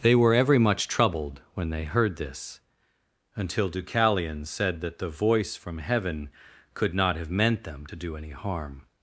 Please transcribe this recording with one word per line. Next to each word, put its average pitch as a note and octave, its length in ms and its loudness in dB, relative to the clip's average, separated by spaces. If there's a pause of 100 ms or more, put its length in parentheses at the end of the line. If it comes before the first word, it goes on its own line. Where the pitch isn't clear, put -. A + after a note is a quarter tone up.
They B2 140 6
were A#2 180 6
every C3 240 6
much G#2+ 300 4
troubled D#2 540 0 (120)
when E2+ 160 -2
they D#2+ 140 -2
heard F2+ 340 0
this, - 420 -10 (760)
until G2 340 -2
Deucalion F2 760 0
said F2 360 -2
that E2+ 160 -6
the F2+ 120 -4
voice G#2+ 460 0
from E2+ 220 -10
heaven D#2+ 520 -4 (440)
could F2+ 220 -2
not F#2 220 2
have E2 120 -6
meant G#2+ 340 2
them D2 220 -10
to - 100 -14
do E2+ 200 -8
any D#2 160 -10
harm. D2+ 520 -8 (200)